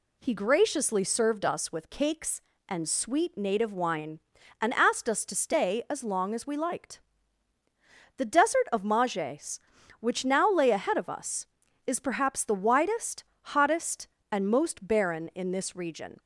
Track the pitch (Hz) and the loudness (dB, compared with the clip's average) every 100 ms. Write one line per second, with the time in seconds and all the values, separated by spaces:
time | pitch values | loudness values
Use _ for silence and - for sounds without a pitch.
0 | _ _ - 196 202 302 440 320 - 208 | _ _ -6 -4 2 4 4 2 0 0
1 | 180 - 226 214 160 151 - 165 - - | 0 2 0 2 -2 -2 -6 -8 -10 -2
2 | 294 320 - - _ _ - 175 160 - | -2 -2 -6 -8 _ _ -8 -6 -2 -4
3 | - 285 349 - 202 208 226 190 170 156 | -2 -2 -2 -4 -2 0 -2 -2 -2 -2
4 | 156 160 _ _ - _ 220 - 381 453 | -6 -14 _ _ -20 _ -2 4 2 2
5 | - 208 - 208 - 330 196 226 - 285 | -2 -4 -4 -6 0 0 2 0 -4 -6
6 | 226 185 190 226 277 294 330 247 - - | -2 -2 -2 -4 -6 -4 -4 -6 -12 -20
7 | _ _ _ _ _ _ _ _ _ - | _ _ _ _ _ _ _ _ _ -20
8 | - - 233 320 440 523 494 220 202 214 | -20 -6 2 6 6 4 2 -2 2 2
9 | 247 196 139 147 - - _ _ - - | 2 0 -6 -8 -12 -12 _ _ -20 -4
10 | 226 - 262 277 381 359 269 196 269 339 | -2 -2 2 4 6 6 4 4 0 -2
11 | 180 - - - - _ _ _ - 262 | -2 -8 -6 -8 -10 _ _ _ -4 -2
12 | 277 208 277 - - 202 208 262 359 453 | -2 0 -2 -2 -2 0 4 4 2 -2
13 | - - _ _ - 294 285 330 - - | -6 -10 _ _ -4 2 2 2 -2 -8
14 | - _ _ 208 196 240 330 - 185 220 | -12 _ _ -2 2 2 2 -4 0 2
15 | 185 160 165 185 185 185 - - 170 151 | 2 -2 -6 -6 -4 -4 -6 -8 -8 -8
16 | 95 - | -14 -14